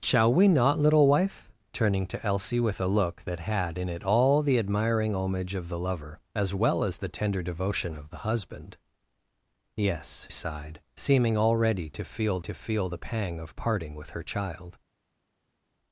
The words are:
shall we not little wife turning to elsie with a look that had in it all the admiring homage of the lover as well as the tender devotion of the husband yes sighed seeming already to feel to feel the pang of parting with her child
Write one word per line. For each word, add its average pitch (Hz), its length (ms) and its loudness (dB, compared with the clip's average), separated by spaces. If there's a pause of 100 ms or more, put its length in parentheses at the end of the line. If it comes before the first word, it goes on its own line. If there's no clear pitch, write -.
shall 117 300 4
we 190 140 6
not 151 320 4
little 151 280 6
wife 160 440 2 (220)
turning 98 340 2
to - 180 -6
elsie 101 340 2
with 113 220 0
a 92 60 2
look 95 340 2
that 87 200 -4
had 90 360 -2
in 90 100 -2
it 85 160 -4
all 127 380 4
the 143 160 2
admiring 107 580 2
homage 92 380 0
of 87 160 -4
the 85 80 -2
lover 85 420 -4 (140)
as 101 200 0
well 131 300 2
as 95 140 0
the 90 120 -4
tender 101 320 -2
devotion 87 540 -2
of 73 120 -12
the - 160 -12
husband 107 540 -4 (1000)
yes 95 520 -2
sighed 78 540 -4 (140)
seeming 120 420 2
already 110 500 2
to 90 160 -8
feel 101 360 -2
to 90 160 -8
feel 104 360 -4
the 87 100 -6
pang 95 400 -4
of 76 160 -10
parting 85 400 -4
with 76 160 -12
her 82 120 -8
child 90 540 -6 (1160)